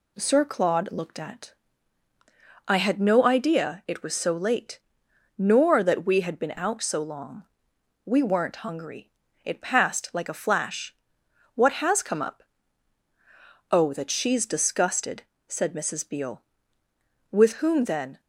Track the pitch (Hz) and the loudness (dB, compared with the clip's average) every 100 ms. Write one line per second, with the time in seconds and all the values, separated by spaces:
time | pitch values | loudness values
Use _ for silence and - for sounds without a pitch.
0 | _ - - 277 285 - 180 165 196 - | _ -8 2 2 2 0 2 2 -2 -8
1 | 160 - 156 240 - _ _ _ _ _ | -8 -10 -12 -14 -20 _ _ _ _ _
2 | _ _ _ _ - - - 190 196 196 | _ _ _ _ -20 -20 0 2 2 2
3 | 202 226 240 254 285 311 143 175 - 170 | 4 6 4 2 2 0 0 -6 -8 -8
4 | 160 - 180 170 202 240 - - _ _ | -6 -4 -2 -2 -2 -2 -4 -20 _ _
5 | _ _ _ - 196 226 330 285 180 - | _ _ _ -2 4 6 6 4 4 2
6 | 175 190 180 156 156 - 185 226 - 160 | 2 0 0 -6 -8 -4 -6 -4 -4 -4
7 | 156 147 139 170 - _ _ _ _ _ | -6 -10 -12 -16 -20 _ _ _ _ _
8 | - 262 247 180 165 - 170 165 160 120 | -2 0 2 0 -2 -8 -12 -10 -12 -16
9 | _ _ _ _ - - - 254 190 - | _ _ _ _ -10 -10 0 2 2 -2
10 | - 175 175 160 - 190 139 - - _ | -8 -8 -8 -6 0 0 -2 -10 -14 _
11 | _ _ _ _ _ - 262 - 311 403 | _ _ _ _ _ 2 2 2 0 -2
12 | - 165 - _ _ _ _ _ _ _ | -2 -6 -6 _ _ _ _ _ _ _
13 | _ _ _ _ - _ _ 180 156 139 | _ _ _ _ -20 _ _ 2 2 -2
14 | 139 - 247 247 - 151 - - 180 - | -4 -2 0 0 -2 -2 -2 0 0 -2
15 | - - _ _ _ - 170 160 - 156 | -6 -12 _ _ _ -4 -4 -4 -8 -8
16 | - 147 131 110 _ _ _ _ _ _ | -8 -6 -6 -10 _ _ _ _ _ _
17 | _ _ _ 202 220 - 311 320 226 156 | _ _ _ 6 6 6 2 2 2 -2
18 | 131 - | -6 -12